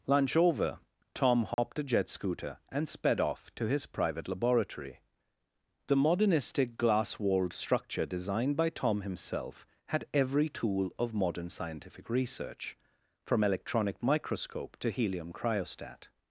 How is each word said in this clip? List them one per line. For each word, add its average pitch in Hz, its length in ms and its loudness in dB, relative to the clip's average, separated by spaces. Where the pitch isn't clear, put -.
Lunch 139 280 4
over, 143 440 4
Tom 123 300 4
hopped - 340 -2
a 147 60 -2
jet 120 260 2
scooter 82 480 -4
and 151 200 -2
sped 117 320 0
off 76 320 -2
to 120 120 -4
his 135 200 0
private 82 420 -2
laboratory. 98 760 0
The 139 80 4
modernistic 147 800 2
glass 110 440 2
walled 95 340 2
structure - 540 -2
designed 101 500 -2
by 165 120 0
Tom 110 320 0
himself 87 640 -4
had - 240 -2
every 143 380 0
tool 95 480 0
of 117 160 -2
modern 87 360 0
scientific - 600 -8
research, - 680 -4
from 110 200 2
electronic 101 580 0
microscope 117 760 -2
to 120 100 -2
helium 92 420 -2
cryostat. 95 760 -6